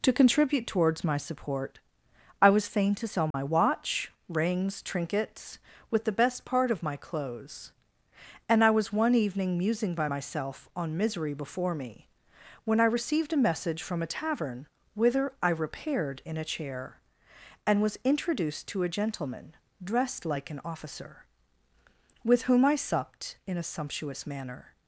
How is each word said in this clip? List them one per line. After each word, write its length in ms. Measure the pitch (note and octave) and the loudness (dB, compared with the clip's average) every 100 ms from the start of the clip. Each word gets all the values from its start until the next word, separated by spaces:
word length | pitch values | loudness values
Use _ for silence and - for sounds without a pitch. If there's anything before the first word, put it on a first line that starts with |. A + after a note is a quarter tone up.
'To 120 | - | 2
contribute 520 | B3 B3+ - D4 C#4 | 6 6 6 2 0
towards 380 | - F#3+ D#3+ D#3+ | 0 2 2 2
my 140 | E3 D3 | -2 -2
support 640 | - D#3+ - C3+ C3+ - _ _ _ _ - _ | -4 -10 -6 -6 -6 -10 _ _ _ _ -20 _
I 80 | G3+ | 6
was 180 | G#3 G#3 | 6 2
fain 280 | G#3+ G3 | 0 0
to 120 | G3+ A3+ | -2 -4
sell 200 | G3 D#3 | -2 -2
my 160 | C#3 | -2
watch, 680 | C#3 D#3+ A3 D4+ - - - _ - | 0 2 2 0 -4 -6 -8 _ -6
rings, 540 | D#3+ E3+ F3+ F#3+ - | -2 0 0 -4 -6
trinkets, 800 | - F3 E3+ G3+ A3 - - - - - - | -6 -4 -2 -2 -2 -10 -18 -20 -20 -20 -2
with 140 | A3 | -2
the 60 | A3 | 0
best 320 | G3+ B3 - | 2 2 0
part 280 | - B3+ B3+ | -2 0 0
of 100 | G3+ | 0
my 140 | D#3 | -4
clothes; 760 | C#3+ - D#3+ C#3 A#2+ C3 - - _ _ _ _ - - - - | -6 -6 -6 -4 -8 -12 -16 -18 _ _ _ _ -20 -20 -20 0
and 140 | A3+ | 6
I 80 | A3 | 6
was 200 | A3 G#3 | 4 2
one 220 | G#3 A3+ | 2 4
evening 460 | A#3+ G#3 F#3 F#3 F3 | 4 2 0 -2 0
musing 340 | F#3+ A3 G3 | 0 0 -2
by 140 | E3 | -2
myself 640 | D3+ C#3+ - D3+ C3+ - - | -2 -2 -4 -6 -6 -8 -12
on 220 | - D#3+ | -6 -4
misery 380 | D#3+ A3 F#3 D3+ | 0 -2 -2 -4
before 420 | C#3+ C#3+ - F3+ | -4 -8 -4 -2
me 320 | D#3+ B2 G2 _ _ _ - - - | -2 -6 -12 _ _ _ -20 -20 -8
when 160 | - A3 | 0 4
I 60 | |
received 480 | A3+ A#3 - D4+ D4+ | 4 2 0 -2 2
a 100 | D4+ | 2
message 400 | A3 D#3 F3 E3 | 2 2 -2 -4
from 180 | - E3+ | -4 -4
a 60 | E3 | -4
tavern, 600 | - D#4 D4+ C#3+ B2 D3 _ _ | -4 -4 -2 -4 -6 -14 _ _
whither 380 | G#3 A#3+ C4 C#4 _ | 0 2 2 -2 _
I 60 | F3 | -2
repaired 720 | E3 D#3 - D#4 C4+ D3 C3 | 0 -4 -6 -4 -2 -2 -6
in 120 | - D#3+ | -8 -6
a 80 | |
chair, 560 | D#3 - C#3+ B2+ C3 - _ _ _ - - - - | -6 -6 -6 -6 -10 -14 _ _ _ -20 -20 -4 2
and 160 | G3+ | 2
was 160 | G#3+ - | 2 0
introduced 640 | B3+ C#4+ - C4 D#3 - - | 0 2 0 0 -2 -4 -6
to 140 | G3 | -2
a 60 | F3+ | -2
gentleman 640 | F#3+ G#3+ - C#3+ B2 D#3+ - _ _ | 0 -2 -2 -6 -6 -14 -20 _ _
dressed 420 | F3+ A#3 B3+ - | -2 0 0 -4
like 240 | E3 C#3+ - | -4 -4 -4
an 120 | C#3+ | -8
officer, 640 | E3+ E3 D3+ - - D3+ _ _ _ _ _ _ _ _ _ _ | -8 -10 -12 -12 -14 -16 _ _ _ _ _ _ _ _ _ _
with 200 | A3 A#3+ | 4 4
whom 200 | - B3 | 6 6
I 140 | C4+ D4 | 6 4
supped 600 | - D#3 C3 _ - - - | 0 -2 -2 _ -14 -12 -6
in 100 | F3 | -4
a 80 | |
sumptuous 600 | E3 - C#3+ - D3 C3+ | -4 -6 -6 -6 -8 -8
manner. 460 | - C#3+ C3 B2+ - _ | -8 -8 -8 -10 -16 _